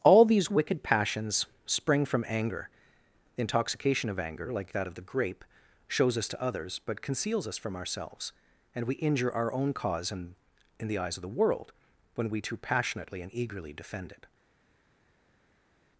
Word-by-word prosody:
All 220 +5 +13
these 215 -5 +5
wicked 165 -2 +2
passions 105 0 +3 0.2
spring 145 -1 +4
from 125 -3 0
anger. 110 0 -2 0.7
The - - -2
intoxication 120 +3 +1
of 100 - -4
anger, 80 -4 -5
like 95 -2 -4
that 95 -2 -2
of 90 - -10
the - - -11
grape, 90 - -3 0.4
shows 125 -2 +3
us 110 -1 0
to - - -7
others, 125 -7 -3
but 110 -2 -5
conceals 210 - 0
us - - -3
from 110 -4 -6
ourselves, 90 -2 -5 0.4
and 120 -1 -4
we 130 - 0
injure 140 -6 +2
our 115 -1 -1
own 135 +2 +1
cause 90 -4 -2
in 90 -3 -8 0.5
in 115 - -5
the 105 -1 -1
eyes 90 -2 -2
of - - -13
the 90 - -8
world - - +1 0.4
when 120 -1 -1
we 110 -1 -3
too - - -4
passionately 95 - -1
and 90 +5 -12
eagerly 100 -11 -5
defend - - -10
it. - - -24
115 Hz, 175 wpm, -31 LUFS, 95-130 Hz, 0.7 s, All